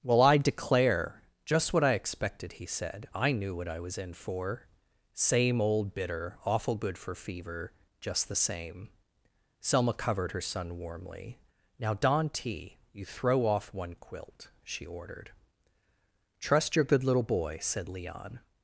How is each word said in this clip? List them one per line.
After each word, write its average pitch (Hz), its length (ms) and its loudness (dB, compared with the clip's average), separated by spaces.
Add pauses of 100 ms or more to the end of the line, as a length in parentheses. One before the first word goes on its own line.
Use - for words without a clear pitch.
"Well, 120 180 8
I 143 160 10
declare! 123 840 4 (240)
Just - 280 2
what 160 100 4
I 135 100 4
expected," - 600 -4
he - 120 -12
said. - 480 -8
"I 120 180 0
knew 98 240 -2
what 87 120 -4
I 82 120 -6
was 90 200 -6
in 90 160 -8
for. 92 520 -6 (460)
Same 123 480 2
old 107 320 0
bitter, 87 500 -6
awful 110 300 0
good 101 240 -4
for - 160 -10
fever, 87 600 -10 (260)
just - 280 -4
the 101 80 -8
same." 90 540 -4 (680)
Selma 123 340 2
covered 95 380 -2
her 92 100 -4
son 87 380 -6
warmly. 87 580 -10 (400)
"Now 110 160 0
don 143 360 4
t - 500 -8 (120)
you 98 140 -10
throw 127 400 2
off 104 300 0
one 87 180 -6
quilt" - 560 -14 (140)
she - 240 -10
ordered. 85 460 -12 (1040)
"Trust - 380 2
your 151 100 4
good 131 180 4
little 127 240 2
boy," 80 300 0
said 87 320 -6
Leon. 92 500 -10 (240)